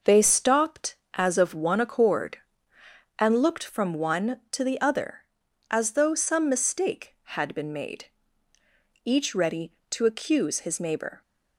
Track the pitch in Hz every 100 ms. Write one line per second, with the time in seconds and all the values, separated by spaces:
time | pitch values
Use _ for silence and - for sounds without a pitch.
0 | - 208 208 - - 277 311 - - -
1 | _ - 185 175 180 160 160 202 233 -
2 | 226 165 78 - _ _ _ _ - -
3 | _ - 220 233 302 330 - - 190 156
4 | 160 165 214 254 _ - 262 262 277 277
5 | - - _ _ _ _ _ 226 220 -
6 | 302 311 - 320 302 262 - - 381 -
7 | - _ - - 147 - 151 147 - -
8 | - _ _ _ _ _ _ _ _ _
9 | 233 269 277 190 165 165 165 _ _ -
10 | 226 226 - 302 156 - 175 - 170 156
11 | - - _ _ _